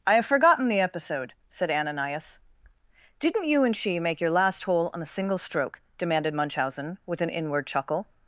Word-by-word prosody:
"I - - +7
have 230 0 +4
forgotten 280 0 +6
the 210 -4 +2
episode," 175 -8 -2
said 180 -2 -3
Ananias. 150 0 -3 0.8
"Didn't 335 +5 +1
you 295 -3 +4
and 230 -4 +3
she 195 -4 +1
make 165 -2 -2
your 170 -1 +1
last 190 +2 +3
hole 175 -3 +1
on 170 - -7
a - - -9
single 195 +4 -2
stroke?" - - -2 0.2
demanded 155 -3 0
Munchausen 150 +3 -3
with 175 -1 -6
an 170 - 0
inward 145 -5 -3
chuckle. 155 +8 -2
170 Hz, 180 wpm, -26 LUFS, 150-195 Hz, 0.8 s, I